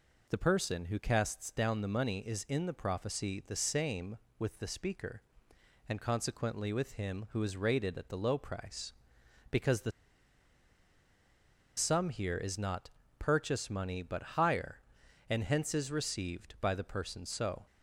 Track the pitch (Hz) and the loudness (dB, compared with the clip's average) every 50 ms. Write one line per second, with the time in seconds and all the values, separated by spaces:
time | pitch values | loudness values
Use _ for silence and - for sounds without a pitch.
0 | _ _ _ _ _ _ - 104 - 165 185 190 - - 90 87 85 85 107 104 | _ _ _ _ _ _ -4 2 4 4 4 4 2 0 -2 -4 -2 -2 -2 -2
1 | - - 117 110 107 - - - - - - - 110 113 113 107 101 98 101 117 | 2 4 4 4 4 2 -2 -8 -10 -8 -2 0 2 2 2 2 0 0 2 2
2 | 135 123 95 98 107 117 113 98 - - 135 151 175 180 147 - - 101 92 87 | 2 0 -2 -2 -4 -4 -6 -6 -4 -2 -2 0 0 -2 -4 -2 0 0 0 0
3 | - 104 - - 104 101 95 98 - - 101 - - - - 147 160 151 110 87 | -2 -6 -4 -2 -2 -2 -2 -4 -6 -6 -4 -2 0 2 2 2 0 2 -2 -2
4 | 87 95 113 - - _ _ _ 113 104 - - 104 - - - - 190 190 - | -4 -6 -8 -12 -14 _ _ _ -4 -4 -2 -6 -6 -6 -6 -4 -4 -4 -4 -4
5 | - 95 98 - _ _ _ - _ _ - _ _ _ _ _ _ - 113 104 | -6 -8 -8 -10 _ _ _ -20 _ _ -20 _ _ _ _ _ _ -4 -4 -2
6 | - 123 117 117 - - - - - 113 - 104 104 104 104 123 139 - - - | 2 0 2 2 0 -2 -2 0 -2 -2 0 0 -2 0 2 0 0 -2 -2 -4
7 | 101 98 92 95 107 - - 113 107 101 92 92 98 110 131 135 104 92 87 92 | -2 -2 -2 -4 -6 -2 0 0 0 0 0 2 4 4 4 4 2 0 -4 -4
8 | - - 95 92 101 120 139 143 - - - - - - - - - - - - | -8 -6 -6 0 2 2 0 0 -2 -6 -8 -8 -8 -10 -10 -10 -10 -10 -12 -18
9 | - - - - - - - - - - - 123 - 143 127 110 - 113 - _ | -20 -20 -20 -20 -20 -20 -20 -20 -8 0 0 2 4 4 2 4 2 -4 -6 _
10 | _ _ _ _ _ _ _ _ _ _ _ _ _ _ _ _ - _ _ _ | _ _ _ _ _ _ _ _ _ _ _ _ _ _ _ _ -20 _ _ _
11 | _ _ _ _ _ _ _ _ _ _ _ _ _ _ _ - - - 156 170 | _ _ _ _ _ _ _ _ _ _ _ _ _ _ _ -4 2 4 4 4
12 | 185 170 120 - 101 90 87 - - 98 95 107 101 98 90 90 - - - - | 4 0 0 0 0 0 0 0 0 -2 -2 0 0 0 0 -2 -6 -12 -20 -20
13 | - _ _ _ - - 151 151 - - 139 113 - - 104 95 95 92 90 92 | -20 _ _ _ 2 4 4 4 4 0 -2 -2 -2 -2 -2 -2 0 0 -2 -4
14 | 90 - 90 - - - - - 165 170 143 87 - - - - _ _ - - | -4 -4 -4 -6 -4 -2 2 4 4 6 4 2 0 -6 -12 -16 _ _ -20 -20
15 | - - - - - - 117 113 104 - 147 151 151 - - 151 139 131 147 151 | -20 -20 -20 -20 -2 0 0 0 2 2 2 2 2 2 0 0 0 0 -2 -2
16 | 143 - - - 92 87 85 - - - - - - 98 95 92 95 - - 98 | -2 -2 -2 -2 -2 -2 -4 -6 -10 -16 -8 0 0 0 2 0 -4 -4 -4 -4
17 | 87 - - 95 87 - - - 120 98 92 95 - - _ _ | -4 -4 -8 -8 -8 -8 -2 -2 0 -2 -2 -4 -10 -18 _ _